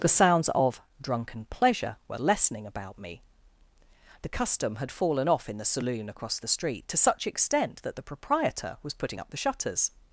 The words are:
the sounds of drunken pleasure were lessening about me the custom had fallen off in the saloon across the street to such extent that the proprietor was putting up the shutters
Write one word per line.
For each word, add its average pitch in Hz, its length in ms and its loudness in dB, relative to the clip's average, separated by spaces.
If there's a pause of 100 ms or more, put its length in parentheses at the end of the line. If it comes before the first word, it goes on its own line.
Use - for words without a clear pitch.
the - 60 4
sounds 175 480 6
of 131 260 2 (200)
drunken 117 500 -4
pleasure 226 460 2 (100)
were 110 120 -8
lessening 131 460 0
about 98 340 -10
me 87 220 -12 (1000)
the 135 60 -6
custom 120 480 -2
had 127 160 -6
fallen 151 340 0
off 160 220 2
in 104 80 -6
the 104 80 -8
saloon 120 440 -2
across 107 300 -8
the - 80 -10
street - 400 -2
to - 100 -4
such 190 300 2
extent - 560 0
that - 140 -6
the - 60 -10
proprietor - 800 -2
was - 140 -8
putting 98 260 -4
up - 120 -12
the - 80 -8
shutters - 560 -2 (200)